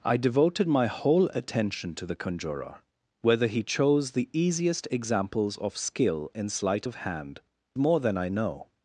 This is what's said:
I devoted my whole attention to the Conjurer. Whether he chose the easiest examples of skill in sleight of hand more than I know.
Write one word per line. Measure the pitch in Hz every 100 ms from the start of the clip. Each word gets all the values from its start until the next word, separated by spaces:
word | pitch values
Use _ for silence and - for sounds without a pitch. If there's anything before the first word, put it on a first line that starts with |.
I | - 123
devoted | 123 127 165 175 175
my | 143 117
whole | - 139 170 185
attention | - - 113 107 - 90
to | 80 87
the |
Conjurer. | 85 98 87 80 71 67 69 _ _ _ _
Whether | 113 117
he | 120 113
chose | 104 - 143 147 131
the | 127 -
easiest | 160 175 165 170 170 -
examples | 123 110 110 98 113 104 101
of | 104 -
skill | - - 113 78 76
in | - 104
sleight | - 95 104
of | 127 117
hand | 98 82 71 71 _ _ _ 131
more | 147 165
than | 120 95
I | 90
know. | 101 110 69 - _